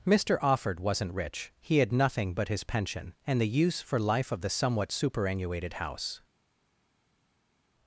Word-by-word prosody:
Mister 200 +2 +4
Offord 130 - +2
wasn't 100 -1 -1
rich; 90 -2 -6
he 160 -3 +2
had 130 -4 +5
nothing 125 -7 +2
but 105 +3 -1
his 105 -2 -2
pension 100 -4 -4
and 135 -3 +2
the 115 - +3
use 160 +9 +2
for 130 - -1
life 110 +5 +1
of - - -3
the 100 - -2
somewhat 105 -3 0
superannuated 95 - -2
house. - - -5
105 Hz, 155 wpm, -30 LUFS, 95-135 Hz, -, had